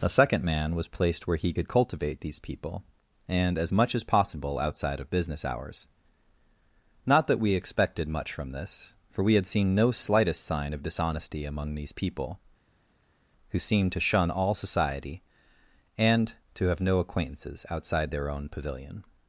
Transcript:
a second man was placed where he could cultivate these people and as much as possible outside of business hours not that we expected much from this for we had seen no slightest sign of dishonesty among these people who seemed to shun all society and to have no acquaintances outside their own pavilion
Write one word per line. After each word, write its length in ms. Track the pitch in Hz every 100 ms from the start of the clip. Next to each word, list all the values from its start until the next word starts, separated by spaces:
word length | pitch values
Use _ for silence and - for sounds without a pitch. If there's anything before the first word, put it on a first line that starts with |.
a 60 | 90
second 340 | - 143 98
man 300 | 85 78 76
was 140 | 85 -
placed 400 | - 87 82 -
where 100 | 82
he 160 | 90
could 160 | 85 80
cultivate 540 | - 123 78 76 69
these 180 | 78 -
people 460 | - - 78 90 - _ _ _ -
and 300 | 90 90 85
as 160 | 82
much 240 | 95 120 120
as 80 |
possible 560 | - 107 98 78 69 67
outside 400 | 76 - 76 69
of 100 | 69
business 340 | 90 80 73
hours 440 | 69 60 - - - _ _ _ _ _ _ _ _ _ _ _
not 220 | - 147 147
that 140 | 110
we 140 | 107
expected 540 | 95 - - 98 - 78
much 240 | 78 -
from 200 | - 69
this 420 | 65 80 - - _ _
for 140 | -
we 100 | 98
had 120 | 104 92
seen 280 | 107 95
no 160 | 98 120
slightest 560 | 117 - 107 95 78 -
sign 260 | 78 71
of 120 | 76
dishonesty 640 | 80 - 82 78 - 78 73
among 280 | 73 76
these 180 | 76 73
people 480 | - 92 - 65 87 _ _ _ _ _ _ _ _ _ _ _
who 100 | 90
seemed 320 | - 107 95
to 80 | -
shun 320 | - 101 87
all 220 | 92 95
society 680 | 104 95 90 76 69 69 85 _ _ _ _ _ _ _ -
and 380 | 113 113 113 - _
to 120 | - 90
have 140 | 82
no 180 | 92 92
acquaintances 680 | 85 92 69 73 - 71 -
outside 400 | 82 - 82 78
their 180 | 73 71
own 200 | 71 71
pavilion 560 | - 71 65 71 107 - _